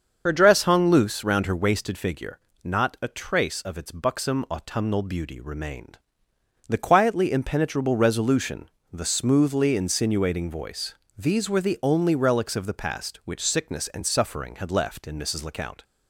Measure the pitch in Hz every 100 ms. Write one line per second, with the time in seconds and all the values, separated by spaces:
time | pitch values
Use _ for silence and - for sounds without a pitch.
0 | _ _ 175 160 196 196 - 180 175 170
1 | 107 - 107 101 92 87 104 104 - 95
2 | 98 78 52 - _ _ 90 95 123 -
3 | 123 - - 185 87 - 95 82 76 85
4 | 123 - - 135 - 80 - 113 107 101
5 | 98 90 76 65 67 73 76 69 - 50
6 | _ _ _ _ _ _ - 110 - 180
7 | 226 170 185 135 131 147 156 139 131 120
8 | 113 113 113 135 - 62 - _ _ 85
9 | 85 - 117 139 147 139 139 113 92 -
10 | 113 107 95 87 85 80 57 - - -
11 | _ - 107 214 196 196 190 - 135 160
12 | 170 151 131 120 113 110 98 98 85 -
13 | - - - 85 - 165 - 82 - -
14 | - - 113 76 62 58 90 95 60 -
15 | - 76 73 80 78 - 65 - _ _